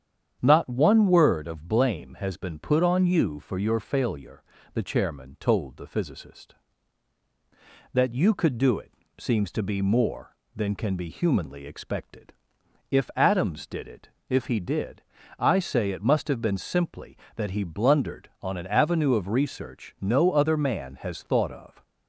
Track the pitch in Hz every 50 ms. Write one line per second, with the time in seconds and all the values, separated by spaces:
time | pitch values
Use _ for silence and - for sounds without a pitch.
0 | _ _ _ _ _ _ _ _ - 131 147 165 - - 123 123 143 185 226 220
1 | 214 190 175 175 160 123 90 78 76 82 82 78 78 85 107 117 131 127 101 87
2 | 82 67 76 - 104 98 87 - - 90 82 76 - - 147 160 175 175 175 185
3 | 185 175 180 175 120 82 73 73 - - 98 92 101 110 113 113 - - - 135
4 | 131 110 82 71 69 - 69 - _ _ _ - - - _ - - - - 123
5 | 101 85 78 67 65 67 71 _ - 123 113 98 73 65 76 - 71 - - 113
6 | 92 76 69 - - - - - - _ - _ _ _ _ _ _ _ _ _
7 | _ _ _ _ _ _ _ _ _ _ _ _ _ - - - - _ - 127
8 | 127 123 117 123 160 214 214 - - 151 127 113 131 135 107 71 - _ _ _
9 | _ _ _ - - - 117 107 104 - - 113 101 92 101 98 98 98 107 123
10 | 117 85 62 62 67 - _ _ _ _ _ 107 104 101 101 - 117 104 95 90
11 | 90 82 - - 170 170 139 98 82 67 67 71 71 71 - - - _ 104 90
12 | - _ - - - - _ _ _ _ _ _ _ _ _ _ _ _ 135 135
13 | 131 - - - 139 170 208 202 120 95 78 78 - _ - 80 69 64 62 -
14 | - - _ _ _ _ 127 131 - - 123 107 87 104 147 160 90 69 - -
15 | _ _ _ - - - - - 120 131 170 196 180 - - 123 104 98 95 82
16 | 95 120 147 151 - - 139 120 113 107 98 92 - - - 175 175 - - -
17 | 65 - - _ - - _ - 107 98 92 104 101 85 80 98 110 127 147 151
18 | 113 90 64 - - - _ _ - 95 95 90 87 90 104 117 147 156 175 165
19 | 151 139 123 107 87 95 107 131 143 - - - 80 65 65 _ - - _ _
20 | 98 95 117 135 170 180 147 151 151 160 160 151 147 135 110 82 65 65 69 -
21 | - 92 82 - - _ 131 120 101 76 64 - - - _ - _ _ _ _
22 | _